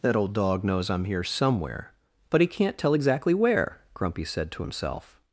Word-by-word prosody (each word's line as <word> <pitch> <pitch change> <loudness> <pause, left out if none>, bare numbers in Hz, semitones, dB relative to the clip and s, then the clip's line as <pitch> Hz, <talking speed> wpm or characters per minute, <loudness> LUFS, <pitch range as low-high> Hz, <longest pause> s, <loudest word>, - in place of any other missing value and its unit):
"That 120 -2 +2
old 100 -2 +1
dog 95 -3 0
knows 95 -2 0
I'm 90 -1 -1
here 95 -3 -2
somewhere 115 - -1 0.4
but 160 - +6
he 175 - +7
can't 195 +2 -1
tell 150 -2 +3
exactly 145 +4 +3
where," 235 +4 +2
Grumpy - - -4
said - - -4
to - - -7
himself. - - -7
115 Hz, 190 wpm, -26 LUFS, 95-160 Hz, 0.4 s, he